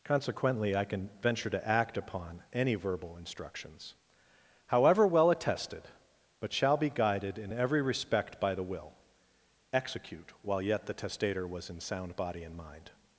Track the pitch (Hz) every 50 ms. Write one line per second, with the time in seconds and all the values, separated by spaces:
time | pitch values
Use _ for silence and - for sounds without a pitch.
0 | _ - 147 135 - - 120 - - 131 131 110 107 104 98 98 101 - 107 95
1 | 95 98 - - - 120 117 113 - 110 95 92 - 110 110 113 117 - - 104
2 | - - - 92 87 82 85 85 - _ - 120 131 131 113 95 90 98 92 87
3 | 87 85 85 85 85 - - - 82 73 - - - 76 78 78 - - - _
4 | _ _ _ _ _ _ _ _ _ _ _ _ _ - 131 123 127 151 185 208
5 | 220 190 165 160 160 175 170 170 - - 92 85 - - - 82 - - - -
6 | _ _ _ _ _ _ _ _ - 104 - - 143 135 147 147 151 147 - -
7 | 110 104 101 98 98 98 95 110 107 98 110 120 127 127 147 151 139 131 117 -
8 | - - - 107 101 - - - 104 98 95 90 92 92 95 82 - 82 - _
9 | _ _ _ _ _ _ _ _ _ _ _ _ _ _ - 131 127 - - 107
10 | - - 90 80 85 - - _ - 101 98 95 95 101 107 101 - - 104 -
11 | - 95 - - 110 101 98 92 92 87 87 87 82 - 87 85 - - 104 92
12 | 92 90 87 - 92 87 82 85 82 80 82 85 82 76 73 80 80 - - _
13 | _ _ _